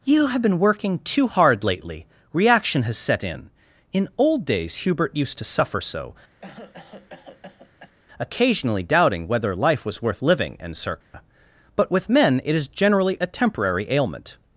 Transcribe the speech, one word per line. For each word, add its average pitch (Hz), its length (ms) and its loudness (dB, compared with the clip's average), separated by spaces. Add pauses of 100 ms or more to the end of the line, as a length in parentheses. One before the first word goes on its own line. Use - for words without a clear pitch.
"You 294 240 4
have 254 140 -2
been 202 160 2
working 196 420 0
too - 280 0
hard 135 360 4
lately. 87 440 -4 (260)
Reaction 208 500 2
has 113 140 -2
set - 260 0
in. 80 280 -8 (420)
In 190 240 0
old 285 280 2
days 85 320 -2
Hubert 165 380 -2
used 143 220 -4
to - 60 -10
suffer - 360 -2
so, 69 360 -8 (2000)
occasionally 123 600 0
doubting 107 440 2
whether 107 260 -2
life 131 320 0
was 104 160 -8
worth 113 200 -4
living, 131 400 0
and 85 160 -10
circa. - 460 -10 (520)
But 202 160 0
with 185 180 -2
men 208 360 4
it 156 100 -2
is 151 140 -4
generally 190 500 2
a 180 80 -2
temporary 104 640 -2
ailment. 113 460 -2 (200)